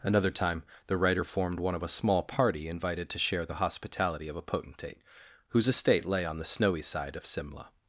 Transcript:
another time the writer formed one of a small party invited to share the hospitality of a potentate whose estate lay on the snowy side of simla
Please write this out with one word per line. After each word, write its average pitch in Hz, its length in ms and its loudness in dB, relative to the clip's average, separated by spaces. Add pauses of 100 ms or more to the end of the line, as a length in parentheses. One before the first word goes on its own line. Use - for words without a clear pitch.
another 101 280 4
time 85 320 0 (240)
the 95 100 0
writer 90 260 4
formed 90 360 -2
one 90 160 0
of 85 80 -4
a 85 60 -4
small 95 340 2
party 80 460 0
invited 85 420 -4
to - 80 -6
share 87 260 0
the 80 180 -4
hospitality 85 640 -2
of 76 80 -8
a 85 60 -8
potentate - 560 -6 (500)
whose 117 200 2
estate 117 380 4
lay 92 180 0
on 80 140 -4
the 78 60 -6
snowy 92 380 2
side 73 340 -6
of 76 100 -8
simla - 440 -6 (180)